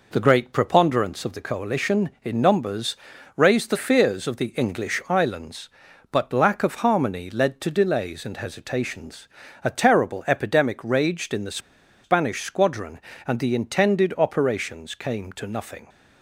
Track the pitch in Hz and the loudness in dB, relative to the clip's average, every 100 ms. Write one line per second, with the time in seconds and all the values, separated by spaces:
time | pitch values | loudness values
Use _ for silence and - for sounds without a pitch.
0 | _ 123 117 127 120 - - 180 170 123 | _ 2 4 4 4 -2 4 4 4 2
1 | 101 - 120 - - 101 101 135 - 208 | 0 -4 -8 -10 -8 -8 -4 -4 0 0
2 | 185 _ 120 113 156 202 110 101 117 - | -2 _ -6 2 4 2 -2 -6 -6 -10
3 | - - - - 165 226 - 202 - 262 | -18 -20 -16 4 4 4 0 -4 2 4
4 | 156 95 139 120 117 - 113 90 98 - | 4 0 -6 -4 -4 -2 -2 -2 -6 -6
5 | - 185 147 90 80 - - _ - - | 0 0 0 -4 -12 -16 -18 _ -20 -20
6 | _ 135 - 123 180 202 190 - 240 208 | _ -2 0 2 2 2 -4 0 0 2
7 | 123 90 90 110 135 - 170 156 190 139 | 0 -4 -8 -2 -2 -2 -4 0 0 0
8 | 92 80 110 95 104 - - 127 123 95 | -4 -10 -12 -10 -12 -12 -6 -4 -4 -8
9 | 82 - - - - - 127 - 254 208 | -16 -18 -20 -20 -20 -6 -6 4 6 6
10 | 107 98 - 143 113 151 135 104 117 131 | 2 -4 -2 -2 2 2 2 -4 -2 0
11 | 156 175 - 104 98 - _ _ _ _ | 0 -4 -6 -6 -6 -10 _ _ _ _
12 | _ 175 139 95 - - 190 113 85 80 | _ 0 0 -4 -8 0 0 0 -12 -14
13 | - - - 120 127 120 113 - 202 190 | -20 -12 -4 -2 0 -2 0 2 2 4
14 | 185 - 156 - 135 104 - 82 80 - | 0 2 0 2 0 -2 -6 -12 -14 -8
15 | 139 113 92 - 101 110 - - - _ | -6 -6 -8 -12 -8 -8 -10 -18 -20 _
16 | _ _ | _ _